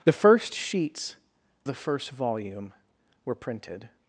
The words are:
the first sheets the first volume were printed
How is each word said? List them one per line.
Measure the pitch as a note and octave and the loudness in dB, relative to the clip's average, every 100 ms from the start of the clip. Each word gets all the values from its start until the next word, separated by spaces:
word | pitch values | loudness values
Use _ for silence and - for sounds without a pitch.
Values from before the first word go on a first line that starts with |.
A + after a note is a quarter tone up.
the | - | 4
first | D3+ G#3 A3+ - | 6 8 8 4
sheets | - - G3 D3+ - - - _ _ _ _ - | -10 -4 -2 -4 -6 -14 -14 _ _ _ _ -10
the | |
first | C3 - C#3+ - | -6 -4 -4 -6
volume | C3 B2 A2 G2+ G2 G2 - _ _ _ _ | -4 -2 -2 -6 -10 -12 -16 _ _ _ _
were | - | -8
printed | A#2+ - A2+ - F2+ - _ | -6 -6 -8 -10 -14 -14 _